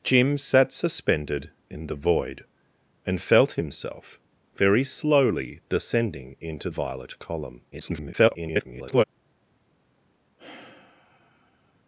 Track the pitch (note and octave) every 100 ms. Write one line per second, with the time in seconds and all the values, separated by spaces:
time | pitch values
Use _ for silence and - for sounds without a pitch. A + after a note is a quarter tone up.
0 | - B2+ C3 C#3+ - C3 C3 - E3+ -
1 | - D#2+ D2+ D2 - _ _ - D#2 D2
2 | E2 D#2+ C2 C2+ - _ _ _ _ _
3 | - F#2 - A2+ C#3 - D#2+ - - -
4 | - - _ _ _ - G2 G#2+ C3+ -
5 | D3+ C#3+ B2+ D2+ B1+ D#2 _ F2+ - A#2
6 | A2+ D2 C2 C2+ D#2+ D#2 F2+ D#2 C#2 C2
7 | B1+ - - E2 C2+ A#1+ _ D2+ - D#2+
8 | D2 - A2+ - E2 D#2+ - B1 - C3
9 | A2 _ _ _ _ _ _ _ _ _
10 | _ _ _ _ - - - - _ _
11 | _ _ _ _ _ _ _ _